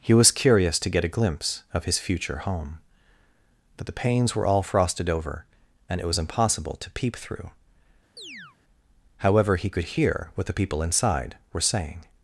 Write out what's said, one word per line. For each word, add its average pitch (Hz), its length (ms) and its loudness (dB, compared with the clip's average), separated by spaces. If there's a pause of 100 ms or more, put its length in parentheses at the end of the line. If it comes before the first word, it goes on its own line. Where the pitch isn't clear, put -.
He 113 120 6
was 113 160 8
curious 98 480 4
to - 100 -4
get 87 160 2
a 85 100 -6
glimpse - 460 -2 (140)
of 87 100 -2
his - 140 0
future 82 380 -4
home, 80 420 -6 (960)
but 123 80 -10
the - 160 -10
panes 123 340 2
were 104 120 0
all 98 160 4
frosted 90 480 0
over, 78 340 -4 (420)
and 90 140 -4
it 85 60 -4
was 85 100 -2
impossible 85 600 -2
to - 120 -14
peep - 260 -4
through. - 360 -12 (1700)
However, 101 380 4
he 98 120 -4
could - 320 -4
hear - 380 -2
what - 100 -4
the - 140 -4
people 78 240 -2
inside 82 540 -2 (180)
were - 80 -4
saying. 80 420 -4 (200)